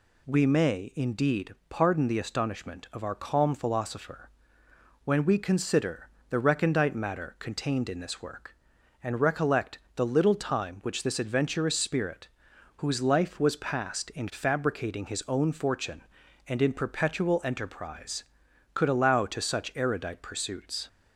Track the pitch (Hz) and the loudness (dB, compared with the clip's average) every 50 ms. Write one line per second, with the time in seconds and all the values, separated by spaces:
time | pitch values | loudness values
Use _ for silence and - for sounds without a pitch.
0 | _ _ _ _ _ 131 135 143 143 135 139 156 165 143 104 90 95 - _ 160 | _ _ _ _ _ 2 4 4 6 6 6 4 4 4 2 -2 -6 -8 _ -4
1 | 131 123 113 101 139 143 123 101 92 - - _ _ _ - - 160 175 180 160 | -2 -2 0 0 2 2 2 0 -2 -6 -14 _ _ _ 0 2 2 4 4 2
2 | 139 117 117 110 98 - - 127 113 110 98 - - 90 82 78 - - - 110 | 2 2 0 0 -2 -2 -2 -2 -2 -2 -4 -8 -10 -12 -12 -12 -16 -14 -10 -8
3 | 107 104 101 - - - - 147 147 147 143 - - 120 113 113 107 - - - | -6 -6 -6 -6 -6 0 4 4 4 4 2 0 -2 0 0 0 -2 -4 -10 -12
4 | - - - - - - - _ _ _ _ _ _ _ - _ _ - _ _ | -14 -14 -16 -16 -18 -20 -20 _ _ _ _ _ _ _ -20 _ _ -20 _ _
5 | _ - 143 147 147 165 202 202 - - 185 180 - - - 156 - 92 80 - | _ 0 2 2 4 4 4 2 4 2 2 2 2 2 2 2 2 2 -8 -8
6 | - - _ _ _ _ - 123 117 143 151 - 175 165 156 156 151 143 - 113 | -16 -20 _ _ _ _ -2 4 4 4 4 4 2 2 4 4 2 2 0 -2
7 | 107 101 95 92 85 - - _ - 120 107 - - 147 139 131 120 101 92 90 | -4 -4 -6 -8 -10 -12 -12 _ -10 -8 -8 -4 -4 -2 -2 0 -2 -2 -6 -8
8 | 87 87 - - - - - - _ - - _ _ _ _ _ _ _ _ _ | -8 -10 -10 -10 -10 -14 -14 -16 _ -20 -20 _ _ _ _ _ _ _ _ _
9 | - 123 120 117 139 160 160 - 160 143 139 123 107 - - - _ _ _ - | -6 -4 0 2 2 2 2 2 2 4 4 2 2 -2 -14 -20 _ _ _ 0
10 | 127 117 123 151 165 208 202 202 - - 147 117 98 87 90 101 - 123 104 - | 0 4 4 6 6 6 4 4 0 -2 -2 -2 -2 -4 -8 -6 -6 -4 -4 -2
11 | - 131 - - 120 107 113 131 147 147 - 165 160 160 151 - - - - 131 | -2 -2 -2 -2 -4 0 2 2 2 2 0 0 0 0 0 -2 -2 0 0 -2
12 | 104 87 - - - - _ _ _ _ - - - - _ - - 143 135 120 | -2 -2 -6 -12 -18 -20 _ _ _ _ -20 -20 -20 -20 _ -4 -2 -2 0 2
13 | 127 131 139 160 180 180 - - 147 147 147 - - - - 127 104 90 - - | 2 4 4 4 2 0 0 2 2 2 2 0 -6 -4 -4 -4 -4 -6 -6 -8
14 | - - - - 117 101 - - - 135 139 147 143 147 - - 127 110 101 104 | -8 -8 -6 -6 -6 -6 -6 -2 -2 0 0 2 0 -2 -2 0 -6 -4 -4 -6
15 | 95 - 104 98 - - 127 135 147 160 147 - - 135 131 - - - - - | -6 -6 -6 -6 -4 -2 0 2 2 0 0 0 0 0 0 0 -4 -10 -10 -14
16 | - _ _ - - - - _ _ - 127 120 139 135 131 - 143 120 - - | -16 _ _ -20 -20 -20 -20 _ _ -6 0 2 2 2 2 -2 -6 -6 -2 -2
17 | 160 151 - - 180 170 175 170 - 131 123 - 110 92 - - 87 80 78 - | -2 -2 0 -2 0 0 0 0 0 -4 -4 -4 -6 -10 -8 -10 -10 -10 -10 -12
18 | - - - - - _ _ _ _ _ _ _ _ _ _ - 160 139 135 123 | -12 -10 -10 -10 -12 _ _ _ _ _ _ _ _ _ _ 0 2 2 4 4
19 | 127 131 131 120 104 95 - 107 - - - 110 - - - - 127 127 113 87 | 4 6 6 4 2 0 -4 -4 -4 -2 -4 -4 -4 -6 -4 -2 0 0 0 -2
20 | - 85 87 - - - - - - - - - - - - - - - _ _ | -4 -8 -10 -10 -14 -12 -8 -8 -6 -6 -8 -10 -10 -10 -10 -10 -10 -10 _ _
21 | _ _ _ | _ _ _